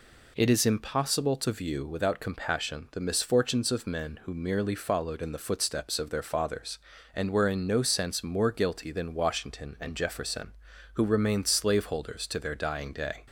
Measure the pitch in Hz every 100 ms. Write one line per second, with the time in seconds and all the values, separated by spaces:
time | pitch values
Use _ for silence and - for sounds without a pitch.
0 | - - - - 117 117 117 107 - 135
1 | 143 - 143 135 - 104 87 71 73 82
2 | 95 - - 90 - 80 - 76 87 95
3 | 90 87 - 123 123 123 117 127 - 82
4 | 78 76 - 85 87 98 101 101 - 92
5 | 80 78 85 73 - - - 76 - -
6 | 76 78 - 78 78 - - - - -
7 | - - 95 101 101 95 92 113 127 -
8 | 90 - 85 90 113 113 113 - 80 80
9 | 85 82 82 - - - 71 - 78 82
10 | 85 - - - - - - - - -
11 | 107 107 107 101 92 - 104 101 - 82
12 | 73 - - 82 - 76 76 73 71 69
13 | 73 - -